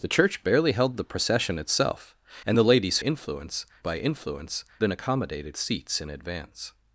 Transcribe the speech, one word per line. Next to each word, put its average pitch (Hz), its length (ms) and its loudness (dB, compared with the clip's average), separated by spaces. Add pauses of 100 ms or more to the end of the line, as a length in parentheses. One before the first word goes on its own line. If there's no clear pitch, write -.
The 101 60 -4
church - 360 4
barely 139 280 4
held 127 260 0
the 98 60 -4
procession - 560 0
itself - 560 -2 (280)
and 107 140 2
the 117 80 6
ladies 113 360 4
influence, 76 680 -6 (120)
by 82 200 -2
influence, 78 640 -4 (140)
been 104 140 2
accommodated 78 680 -4
seats - 420 -4
in 76 120 -6
advance. 73 640 -10 (220)